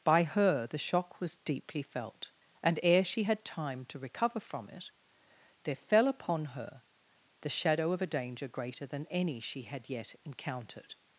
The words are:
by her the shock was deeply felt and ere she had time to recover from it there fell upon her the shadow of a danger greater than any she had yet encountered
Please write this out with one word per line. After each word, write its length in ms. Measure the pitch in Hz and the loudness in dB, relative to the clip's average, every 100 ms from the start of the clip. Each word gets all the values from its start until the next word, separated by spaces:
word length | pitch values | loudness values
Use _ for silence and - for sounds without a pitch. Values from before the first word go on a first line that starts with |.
by 200 | - 165 | 6 6
her 420 | 156 208 202 139 | 6 4 4 4
the 140 | 117 151 | -2 -4
shock 420 | - 180 180 - | 2 0 0 -8
was 140 | 175 | -8
deeply 480 | - - 139 - 151 | -6 -4 -4 -4 -8
felt 480 | 143 131 110 _ - _ _ _ | -6 -6 -8 _ -16 _ _ _
and 160 | 165 170 | 0 4
ere 220 | 175 175 | 6 6
she 200 | 190 - | 4 0
had 220 | 202 214 | 0 0
time 400 | - - 151 127 127 | -2 -6 -4 -6 -8
to 140 | 139 | -10
recover 400 | 127 - 233 226 | -10 0 0 0
from 300 | - 135 101 | -6 -8 -8
it 220 | - - _ _ _ _ _ _ _ | -14 -16 _ _ _ _ _ _ _
there 120 | - 135 | -6 -6
fell 320 | - 214 262 | 4 6 6
upon 380 | 262 - 160 147 127 | 0 -2 -2 -2 -8
her 280 | 110 123 _ _ _ _ _ _ | -10 -12 _ _ _ _ _ _
the 80 | 151 | -6
shadow 420 | - 170 156 160 | 0 2 2 2
of 80 | 180 | 0
a 120 | 180 | 0
danger 360 | 147 123 123 131 | -2 -2 -6 -6
greater 380 | - 123 - 135 | -4 -6 -6 -6
than 200 | 139 156 | -6 -4
any 320 | 180 180 120 | 0 0 -2
she 220 | - 135 | -6 -8
had 260 | 104 131 - | -8 -10 -6
yet 260 | 123 110 - | -6 -6 -10
encountered 720 | 151 131 - 127 107 - - - _ | -14 -8 -6 -6 -8 -16 -16 -20 _